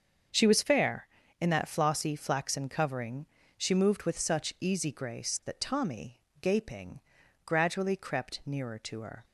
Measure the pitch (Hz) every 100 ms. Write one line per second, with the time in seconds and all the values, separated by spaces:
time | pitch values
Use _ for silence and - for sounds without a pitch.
0 | _ _ _ - 220 220 - 277 131 117
1 | - _ _ _ 175 160 - - 151 151
2 | 156 147 - 135 - 143 135 - 151 127
3 | 117 131 151 _ _ _ - 185 196 202
4 | 170 - - 160 - - 180 190 156 -
5 | 127 117 120 - - - - 277 220 110
6 | 120 - _ _ 185 214 220 101 90 -
7 | _ _ _ _ - 160 170 190 190 190
8 | - 135 - - - 139 123 110 - 110
9 | 110 - _